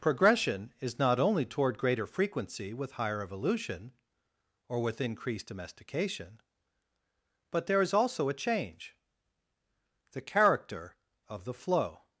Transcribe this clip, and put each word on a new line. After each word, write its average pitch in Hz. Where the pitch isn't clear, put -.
Progression 135
is 123
not 123
only 170
toward 127
greater 123
frequency 113
with 127
higher 107
evolution 101
or 120
with 113
increased 113
domestication, 104
but 165
there 196
is 180
also 208
a 143
change 143
the 135
character 127
of 101
the 123
flow. 127